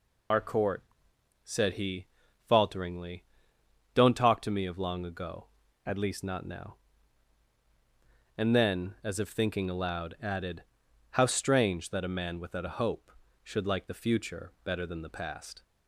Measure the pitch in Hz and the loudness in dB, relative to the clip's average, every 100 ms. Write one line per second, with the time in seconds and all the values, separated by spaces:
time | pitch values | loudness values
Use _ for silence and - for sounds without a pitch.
0 | _ _ _ 107 - 113 104 - _ _ | _ _ _ 0 2 0 0 -2 _ _
1 | _ _ _ _ - - 101 87 98 92 | _ _ _ _ -6 0 0 0 -4 -4
2 | - _ _ _ _ 113 101 95 90 87 | -10 _ _ _ _ 6 6 0 -6 -6
3 | 87 90 _ _ _ _ _ _ _ - | -10 -12 _ _ _ _ _ _ _ 6
4 | 123 120 120 110 - 101 92 87 92 90 | 6 8 4 4 0 -2 -2 -4 -4 -4
5 | 87 82 85 85 - _ _ _ - 101 | -6 -8 -10 -10 -16 _ _ _ -6 -2
6 | 101 - 95 92 92 90 101 - _ _ | -2 -2 -6 -6 -8 -10 -12 -18 _ _
7 | _ _ _ _ _ _ _ _ _ _ | _ _ _ _ _ _ _ _ _ _
8 | _ _ _ - 113 120 110 90 92 - | _ _ _ 0 4 6 4 2 -6 -8
9 | 110 98 101 - 110 101 92 90 90 85 | -6 -4 -4 0 0 0 -2 -2 -4 -4
10 | 85 - 107 95 90 82 - _ _ _ | -8 -8 -6 -4 -6 -8 -14 _ _ _
11 | _ - 127 - - 135 107 87 - 98 | _ 2 2 2 4 4 4 0 -4 -4
12 | 90 92 87 85 85 90 87 - 117 - | -2 -2 -4 -6 -6 -6 -6 -2 -2 -2
13 | _ - _ _ - 110 95 92 - 95 | _ -20 _ _ -6 -4 0 -2 -4 -6
14 | 120 113 - 85 85 _ - 90 85 82 | 0 0 0 -12 -14 _ -6 -4 -4 -6
15 | 78 - 80 73 - - _ _ | -8 -8 -8 -8 -14 -20 _ _